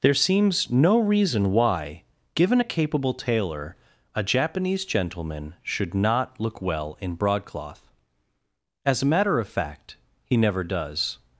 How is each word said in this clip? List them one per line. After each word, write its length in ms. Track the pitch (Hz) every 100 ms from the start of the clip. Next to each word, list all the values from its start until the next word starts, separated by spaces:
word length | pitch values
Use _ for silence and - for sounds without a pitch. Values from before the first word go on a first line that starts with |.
There 140 | 143
seems 520 | 139 - 196 202 175 -
no 260 | 120 160 233
reason 540 | 208 208 190 117 98
why, 520 | 101 117 87 76 82 _ _ _
given 260 | - 185 247
a 60 |
capable 520 | 233 - 151 147 131
tailor, 640 | 127 - 117 92 76 76 - _ _ _
a 80 | 110
Japanese 640 | 101 127 156 185 185 190
gentleman 720 | - 104 90 87 80 76 76 -
should 320 | - - 92
not 440 | 98 107 117 131 -
look 240 | 110 -
well 360 | 92 78 76 -
in 160 | 92 85
broadcloth. 760 | 101 101 - 85 73 - _ _ _ _ _ _ _ _ _ _
As 180 | 143 131
a 100 | 139
matter 280 | 165 208 143
of 80 | 104
fact, 480 | - 73 73 - - _ _ _
he 100 | 120
never 280 | 110 95
does. 540 | 87 92 73 76 - - _